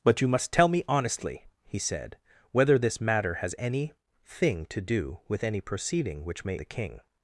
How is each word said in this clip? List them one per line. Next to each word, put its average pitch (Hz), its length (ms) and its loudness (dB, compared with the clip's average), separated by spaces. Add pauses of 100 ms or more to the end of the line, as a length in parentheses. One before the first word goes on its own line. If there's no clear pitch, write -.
"But - 180 6
you 131 60 4
must 127 240 0
tell 170 160 8
me 170 200 0
honestly," 127 600 -2 (180)
he - 140 -8
said, - 380 -6 (340)
"whether 135 280 6
this 120 200 0
matter 107 360 0
has 90 240 -4
any 131 340 -4 (320)
thing 92 420 0
to - 140 -6
do 95 460 -2
with 107 160 -2
any 107 180 -2
proceeding 95 640 -4
which 85 200 -8
may 95 100 -2
the - 100 -8
king. 73 340 -8 (240)